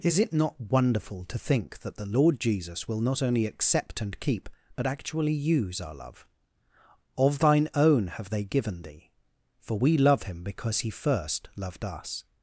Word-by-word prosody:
Is 170 0 +3
it 215 -4 +2
not 155 -2 +1
wonderful 110 -5 0
to 90 - -6
think - - -2
that - - -9
the 105 -1 -8
Lord 135 +6 +4
Jesus 90 -7 -3
will 110 -1 -3
not 130 +4 0
only 120 -4 +2
accept 110 +2 +1
and 100 -2 -5
keep, - - -2 0.3
but 125 - -2
actually 150 +3 -2
use 145 - 0
our 80 -3 -9
love? 65 -3 -16 0.9
'Of 140 +2 +3
Thine 150 0 +5
own 145 - +5
have 95 +3 -9
they 105 0 -3
given 105 -5 -2
Thee,' 80 -1 -17 0.5
for 110 -3 -4
'we 155 +7 +4
love 140 0 +5
Him 90 -4 -9
because 105 +4 -3
He 115 - -2
first 110 - -2
loved 90 -4 -8
us.' - - -7
115 Hz, 180 wpm, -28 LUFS, 95-145 Hz, 0.9 s, Thine